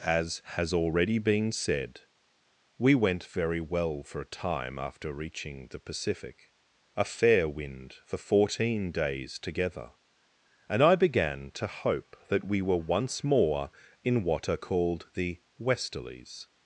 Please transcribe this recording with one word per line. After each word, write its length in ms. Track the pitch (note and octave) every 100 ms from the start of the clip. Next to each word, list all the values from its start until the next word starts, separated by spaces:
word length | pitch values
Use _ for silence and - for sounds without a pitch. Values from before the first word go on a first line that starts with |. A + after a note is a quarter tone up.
As 380 | E2+ E2 E2 - - -
has 160 | E2+
already 460 | F2 E2 E2 F#2 A2+
been 320 | G#2+ G#2 A2
said, 500 | - - C#2+ B1 - _ _ _ _ _ _ _ -
we 160 | B2
went 280 | C#3 G#2 F2+
very 380 | - F#2+ E2 E2+
well 400 | D#2+ E2+ E2+ D2
for 180 | - -
a 60 |
time 540 | C#2+ - F#2 D2+ B1+ C2+
after 340 | C#2+ - D#2+
reaching 540 | C#2+ D#2+ - D#2 C#2 B1+
the 120 | D2+
Pacific, 760 | - - - G2 B1+ - _ _ _ _ _
a 100 | -
fair 420 | G2+ - A#2 G#2+ D#2+
wind 500 | D2 C#2+ C2+ C2 -
for 140 | _ F#2
fourteen 760 | - G2+ G#2 - A2+ A2 F#2
days 460 | E2 D2 C2+ B1 -
together, 540 | - E2 F2+ - A#1 _ _ _ _ _ _ _ -
and 140 | G#2+
I 140 | D3+
began 560 | F3+ F#3 A#2 D#2 C#2 C#2
to 160 | - G#2
hope 500 | - B2+ D#2 - - -
that 140 | G2
we 180 | F#2+ G2+
were 160 | F#2 F2+
once 460 | D#2+ F2+ B2+ -
more 460 | C#3+ C3+ D#2+ C#2+ C#2+ - - _
in 200 | B2 B2
what 260 | E2+ D2+ -
are 80 | E2
called 500 | - F#2 F2 F2 -
the 260 | - F2+ E2+ _ -
"westerlies." 880 | A#2 B2 - - B1 B1 A#1+ - - _